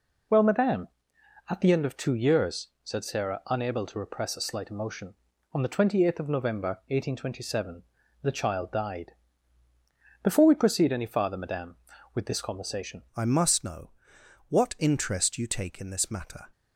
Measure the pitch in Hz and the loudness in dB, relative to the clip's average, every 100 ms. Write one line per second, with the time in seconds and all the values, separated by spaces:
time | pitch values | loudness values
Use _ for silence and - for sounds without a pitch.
0 | _ _ _ 214 214 214 254 113 - _ | _ _ _ 4 6 4 0 0 -6 _
1 | _ _ _ - - - 185 170 143 - | _ _ _ -20 -8 2 4 4 2 -2
2 | - 120 123 156 90 - - _ - 110 | 0 2 4 4 2 -4 -12 _ -8 -8
3 | - 107 98 95 - 127 120 117 98 107 | -4 -4 -4 -6 -4 -2 -2 -2 -4 -6
4 | 98 - 110 - - 110 98 104 110 - | -8 -6 -6 -6 -6 -6 -8 -6 -6 -8
5 | 95 - _ _ _ 147 127 - 202 196 | -14 -16 _ _ _ -4 -2 2 2 4
6 | 175 170 147 143 120 110 92 95 _ 135 | 2 2 -2 0 0 -2 -4 -4 _ -4
7 | 135 131 135 127 120 113 92 85 _ _ | -2 -6 -6 -8 -6 -4 -4 -12 _ _
8 | _ _ 139 - 117 95 90 110 104 90 | _ _ -6 -2 -2 -2 -2 -4 -4 -8
9 | 82 _ _ _ _ _ _ _ _ _ | -12 _ _ _ _ _ _ _ _ _
10 | _ _ 196 - 311 294 220 - 151 127 | _ _ 2 8 8 8 4 4 2 2
11 | 113 117 98 95 90 92 87 - _ - | 0 0 0 -2 -4 -6 -6 -18 _ -20
12 | - - 107 113 - 98 90 101 92 - | -8 -6 -4 -6 -6 -8 -8 -8 -8 -14
13 | _ - 113 139 170 - 104 76 - _ | _ -4 0 2 2 0 -4 -12 -18 _
14 | _ - - - _ 160 247 - 151 143 | _ -20 -20 -20 _ 2 2 0 0 2
15 | - 95 - - 117 - 92 - 98 95 | -2 -2 -2 -2 -4 -4 -6 -8 -10 -6
16 | - 101 - - - _ _ | -4 -6 -10 -16 -20 _ _